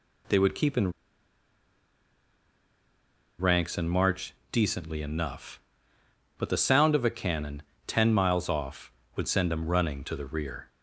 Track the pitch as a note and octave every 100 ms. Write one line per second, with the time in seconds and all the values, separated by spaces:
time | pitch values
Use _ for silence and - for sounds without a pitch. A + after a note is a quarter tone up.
0 | _ _ - G2 F#2+ - D3+ B2+ F#2+ -
1 | _ _ _ _ _ _ _ _ _ _
2 | _ _ _ _ _ _ _ _ _ _
3 | _ _ _ - F#2 F2 E2+ - E2+ F2+
4 | F#2+ F2+ - _ _ A#2+ G#2 - E2 D#2
5 | D2 D#2 D#2 D2 - - _ _ _ _
6 | _ _ _ _ - F2 - C3+ D#3 D3
7 | A#2+ - F2+ D#2 D2 D2 - _ - -
8 | A2+ G#2+ F#2 F2+ E2+ D2+ C2+ - - _
9 | _ - E2 G2 F2+ D#2+ E2 F2+ E2 C#2+
10 | C#2 D#2 C#2 D#2 C#2+ B1+ - _